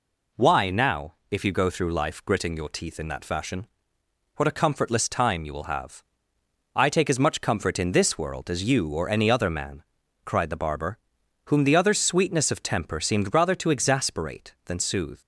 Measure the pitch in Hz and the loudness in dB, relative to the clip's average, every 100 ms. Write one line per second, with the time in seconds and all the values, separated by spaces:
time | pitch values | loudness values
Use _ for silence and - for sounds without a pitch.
0 | _ _ _ - 131 175 95 95 135 80 | _ _ _ 4 6 6 4 2 0 0
1 | 76 _ _ 101 101 92 92 - 87 82 | -8 _ _ -2 0 2 0 0 -2 0
2 | 78 - - 95 87 80 76 - 85 - | -2 -6 -2 -2 0 -6 -8 -8 -10 -8
3 | 80 69 - 78 - 92 - _ _ _ | -8 -10 -6 -6 -4 -10 -10 _ _ _
4 | _ _ _ - 151 - 160 139 175 117 | _ _ _ -2 -2 2 0 0 0 0
5 | - - 123 87 76 71 73 71 64 - | 0 0 0 0 -6 -10 -6 -6 -8 -18
6 | _ _ _ _ _ _ _ - 139 165 | _ _ _ _ _ _ _ 2 4 4
7 | 147 131 151 - - 107 95 87 90 131 | 2 4 2 2 -2 0 0 0 2 2
8 | 196 - 73 65 - 90 98 135 78 76 | 2 -2 -6 -6 -6 -4 2 2 2 -2
9 | 87 107 107 123 98 78 69 71 _ _ | 0 2 4 4 2 -2 -6 -12 _ _
10 | _ _ - 101 82 80 80 73 82 120 | _ _ -2 -2 0 -2 -4 -2 -6 -8
11 | _ _ _ _ - 147 139 160 185 202 | _ _ _ _ 0 2 4 4 4 2
12 | - 175 190 170 - - - 101 80 80 | 2 2 2 0 0 -2 -2 -4 -2 -6
13 | - 107 101 156 175 185 165 135 - 135 | 0 0 2 2 2 0 0 0 2 0
14 | - - 78 60 - _ - 87 - 101 | 0 -4 -6 -8 -18 _ -8 -4 -2 -2
15 | 76 62 | -4 -8